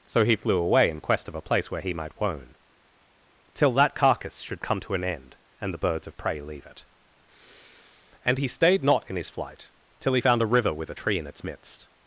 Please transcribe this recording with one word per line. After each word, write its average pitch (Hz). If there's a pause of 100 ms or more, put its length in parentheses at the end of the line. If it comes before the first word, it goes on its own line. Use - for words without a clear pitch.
So -
he 117
flew 104
away 95
in 78
quest -
of 80
a 80
place 104
where 85
he 87
might 80
wone, 76 (960)
till 143
that 135
carcass -
should -
come 101
to -
an 90
end 73 (220)
and 98
the 85
birds 82
of 80
prey 82
leave 73
it; - (1400)
and 127
he 135
stayed 170
not 135
in 95
his 87
flight, - (280)
till 131
he 127
found 120
a 113
river 104
with 78
a -
tree 104
in 73
its -
midst. - (180)